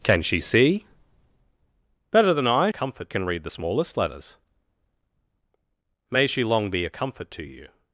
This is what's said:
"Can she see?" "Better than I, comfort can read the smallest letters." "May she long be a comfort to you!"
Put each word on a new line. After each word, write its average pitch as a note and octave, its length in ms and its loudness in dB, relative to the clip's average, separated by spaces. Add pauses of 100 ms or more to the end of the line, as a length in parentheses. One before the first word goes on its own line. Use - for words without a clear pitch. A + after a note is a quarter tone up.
"Can F2 200 4
she F2 160 -2
see?" C#3 480 2 (1200)
"Better G#3 240 4
than C#3+ 140 0
I, C#3+ 240 2
comfort - 400 -6
can F#2+ 180 -2
read F2 160 -2
the - 80 -8
smallest G2 480 -4
letters." D2 420 -4 (1700)
"May C3 160 2
she C3 180 -2
long A2 260 0
be F2+ 140 -2
a E2 60 -4
comfort - 400 -8
to - 140 -12
you!" C2 260 -18 (240)